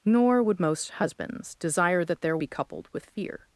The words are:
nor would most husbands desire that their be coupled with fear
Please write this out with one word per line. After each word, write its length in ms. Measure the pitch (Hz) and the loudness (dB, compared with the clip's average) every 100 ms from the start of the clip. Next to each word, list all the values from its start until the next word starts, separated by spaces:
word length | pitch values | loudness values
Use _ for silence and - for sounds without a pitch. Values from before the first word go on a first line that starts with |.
nor 380 | 208 233 247 247 | 4 4 6 4
would 200 | 220 185 | 2 2
most 320 | 160 156 - | 0 0 -6
husbands 640 | - - - - - - - | -4 -4 -4 -10 -10 -14 -6
desire 480 | 170 165 175 180 | -2 2 2 2
that 180 | 170 170 | 0 -2
their 160 | 165 160 | -2 -2
be 80 | 151 | -4
coupled 420 | - - - - | -6 -8 -8 -12
with 140 | - - | -14 -12
fear 420 | - - - _ | -10 -10 -12 _